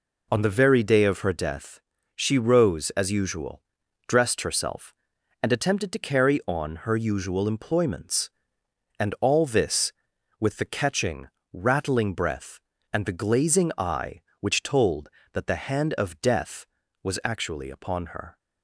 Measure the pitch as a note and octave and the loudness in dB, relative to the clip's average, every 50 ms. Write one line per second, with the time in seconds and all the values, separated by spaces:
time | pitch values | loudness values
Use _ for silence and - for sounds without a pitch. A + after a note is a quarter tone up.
0 | _ _ _ _ _ _ A#2+ G#2+ G#2 G#2+ F#2+ A#2 C3+ C3+ C3+ B2 G#2+ G2 A2+ G#2+ | _ _ _ _ _ _ 0 2 2 0 4 4 6 6 6 4 6 6 6 6
1 | G#2 G2+ F#2 - - G2 F2 - F2 D2+ C#2 D2 - - - - _ _ _ _ | 6 4 2 0 0 -2 -2 0 -4 -4 -4 -6 -10 -16 -20 -20 _ _ _ _
2 | _ _ _ - - - C#3+ C3 A2 A2+ B2 B2 A#2 G2+ E2+ D#2 C#2+ - - - | _ _ _ -6 -2 0 2 2 4 6 8 8 8 6 4 0 -4 -4 -2 -2
3 | G2+ F#2 G#2 G2+ G2 F2 - E2 C#2 B1+ - - _ _ _ _ _ _ _ _ | -2 0 0 0 0 -2 -4 -6 -8 -8 -10 -14 _ _ _ _ _ _ _ _
4 | _ - A2+ B2 B2 A#2+ - - - F2 - - - C2 - - - - _ _ | _ 2 2 2 4 2 -2 -4 -4 -4 -4 -2 -4 -4 -8 -8 -16 -20 _ _
5 | _ _ _ _ _ _ _ _ - A2+ B2 A2+ - F3+ G3 G3 G#3+ F#3 - A3 | _ _ _ _ _ _ _ _ 0 0 0 2 2 0 0 0 -2 -6 -6 -10
6 | - - C#3+ C3 B2+ C#3 C#3+ - - - F2 E2 D2+ D#2 D#2+ E2 - A2+ A2 A2+ | -6 0 2 4 4 4 4 2 -2 -4 -4 -4 -4 -6 -8 -8 -2 -2 -2 0
7 | A2+ A2 G#2 G2 F#2 G2 F2+ F#2+ G2+ G#2+ A2 G#2+ - - E3 E3+ F3 C#3 E2+ - | 0 -2 -2 -2 -2 -2 -2 0 0 0 -2 -4 -4 -2 0 0 0 0 -4 -6
8 | - - - - - - _ _ _ _ _ _ _ _ _ _ _ _ _ _ | -8 -4 -4 -4 -4 -6 _ _ _ _ _ _ _ _ _ _ _ _ _ _
9 | G#2 G2+ - _ - B2+ C#3+ D#3+ E3 C3 A2 G#2 D#2 - - - - - _ _ | -4 -4 -2 _ 0 2 4 2 2 2 2 0 2 2 -2 -2 -2 -4 _ _
10 | _ _ _ _ _ _ _ _ G#2+ G#2+ - - - _ - - D3 C#3 - - | _ _ _ _ _ _ _ _ -2 -2 -2 -2 -8 _ -4 -4 -4 -2 -2 -2
11 | - F2+ D#2 C2+ C2+ - _ _ _ _ - F2 F2+ B2 C3 D3 - - C3+ A#2+ | -4 -4 -6 -8 -14 -18 _ _ _ _ -14 -4 0 0 0 0 0 0 0 0
12 | G#2+ G2+ F2+ F2 F2 D#2+ C2 - - - - - _ _ _ _ _ _ - G#2 | 0 0 -2 -2 -2 -2 -2 -6 -10 -18 -20 -20 _ _ _ _ _ _ -4 -2
13 | G2 G#2 F#2 E2+ G#2+ G2+ A#2 B2+ D3 E3 D3+ F#3+ F3+ D#3+ - - F#2 F2 D#2+ B1+ | -2 -2 -4 -4 0 2 2 2 2 2 2 2 2 0 0 -2 -2 -2 -2 -4
14 | - - - - _ _ _ _ - G2+ - - _ - - C#3 A#2+ F#2 D#2 - | -4 -8 -10 -16 _ _ _ _ -4 -2 -2 -4 _ 0 2 4 4 4 2 -2
15 | - - _ _ _ _ _ F#2 - - F#2 D#2+ - - C3+ C#3 D3+ D#3+ - - | -8 -16 _ _ _ _ _ -6 -4 -4 -4 -4 -4 -4 -2 -2 0 -2 0 -2
16 | G#2+ F#2 - _ - B2 A#2+ E2 C#2+ - - - - _ _ _ _ _ _ _ | -4 -4 -4 _ 0 0 2 0 -2 -6 -12 -16 -18 _ _ _ _ _ _ _
17 | _ F#2+ F#2 - - A#2 A2+ - - - E2 D2 C2 C2 C#2 _ - - F2+ F2+ | _ -6 -6 -4 -4 -6 -4 -4 -6 -8 -6 -8 -10 -12 -12 _ -6 -4 -4 -4
18 | F2 E2+ - - - D#2 _ _ _ _ _ _ | -4 -6 -10 -14 -14 -14 _ _ _ _ _ _